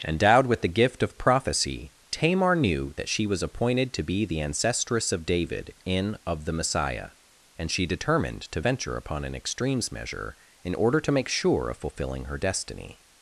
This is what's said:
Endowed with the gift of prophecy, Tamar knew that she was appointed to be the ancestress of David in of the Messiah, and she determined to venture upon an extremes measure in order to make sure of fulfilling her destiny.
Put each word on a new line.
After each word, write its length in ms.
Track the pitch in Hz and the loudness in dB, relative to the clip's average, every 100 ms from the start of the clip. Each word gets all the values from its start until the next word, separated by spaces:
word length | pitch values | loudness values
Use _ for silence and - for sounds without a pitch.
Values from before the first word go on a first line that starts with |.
Endowed 420 | - 78 101 123 131 | -2 4 8 8 6
with 140 | 113 | 2
the 60 | 95 | 2
gift 360 | 92 127 - | 4 2 4
of 140 | 107 - | -2 2
prophecy, 760 | - 131 - - - 67 - _ _ | 2 4 2 -2 -2 -4 -10 _ _
Tamar 460 | - 156 185 185 | 0 2 4 2
knew 380 | 175 117 73 69 - | 4 4 2 -2 -6
that 120 | - | -4
she 160 | - | -2
was 180 | 104 95 | 0 0
appointed 500 | 85 - 120 127 127 | -2 -2 0 2 0
to 100 | - | -2
be 220 | 80 95 | -2 0
the 160 | 107 78 | 0 -2
ancestress 720 | 73 - 113 - - 117 - | -2 0 0 0 0 0 0
of 140 | 92 | -2
David 480 | 80 87 82 - - - | 0 0 0 -4 -8 -12
in 320 | - 92 101 107 | -2 0 0 -4
of 200 | - 82 | -4 -4
the 80 | 78 | -2
Messiah, 580 | 80 - 85 71 57 50 - _ _ _ - | -2 0 0 -2 -4 -8 -18 _ _ _ -8
and 120 | 80 | -4
she 160 | - | -2
determined 560 | 87 85 - 160 71 53 - | -2 -2 0 0 0 -6 -8
to 100 | 85 | -2
venture 380 | 117 131 - 60 | 0 -2 -4 -6
upon 280 | - 73 | -6 -6
an 100 | 69 | -4
extremes 560 | 65 - - 127 131 - | -6 -8 -4 -2 0 -4
measure 460 | 57 58 - 53 - - _ | -8 -10 -8 -10 -12 -20 _
in 100 | 90 | -6
order 260 | - 110 151 | 2 4 4
to 120 | 151 | 2
make 160 | 139 123 | 0 0
sure 400 | - 185 104 60 | 0 2 2 0
of 100 | - | -4
fulfilling 480 | 73 - 65 65 65 | -8 -4 -6 -4 -6
her 120 | 71 | -2
destiny. 640 | 95 - - - 50 - _ _ | -2 -2 -6 -12 -12 -16 _ _